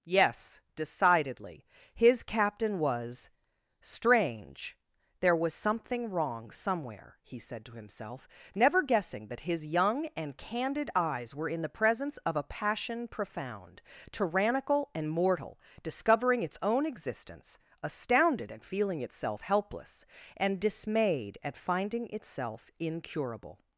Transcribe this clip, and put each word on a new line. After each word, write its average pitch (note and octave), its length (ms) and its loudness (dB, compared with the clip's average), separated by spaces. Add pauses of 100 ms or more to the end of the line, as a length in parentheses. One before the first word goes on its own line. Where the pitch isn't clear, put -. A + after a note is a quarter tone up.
Yes, E3+ 560 4 (120)
decidedly, D3 880 2 (300)
his A#3 300 6
captain G#3 560 0
was A#2+ 500 -2 (520)
"strange." C#3+ 960 0 (400)
There F3+ 160 6
was E3 180 0
something A#3 560 -2
wrong C3 400 -2
somewhere, D3+ 720 -4
he - 160 -14
said A2+ 300 -8
to A#2 60 -14
himself, A2+ 540 -10 (280)
never C4+ 260 4
guessing G#3 460 0
that A#3 140 -8
his D#3+ 260 -2
young G3+ 480 2
and D3 200 -6
candid C4 600 -4
eyes C3+ 400 0
were D#3 120 -4
in E3 140 -4
the D#3 160 -6
presence A#3 400 2
of E3 180 -4
a D3 60 2
passion A3+ 680 -4
profound, A2+ 760 -8 (260)
tyrannical A#3 840 0
and D#3 160 -2
mortal, E3+ 480 0 (240)
discovering A3+ 580 4
its E3 220 -6
own B3 240 2
existence, C3 720 -6 (240)
astounded A#3+ 680 2
at A2 120 -14
feeling F#3+ 380 -2
itself A2 420 -4
helpless - 640 -2 (320)
and G3 240 0
dismayed G#3 800 0
at C#3+ 140 -6
finding G#3 540 -2
itself B2 680 -6
incurable. D3+ 800 -6 (200)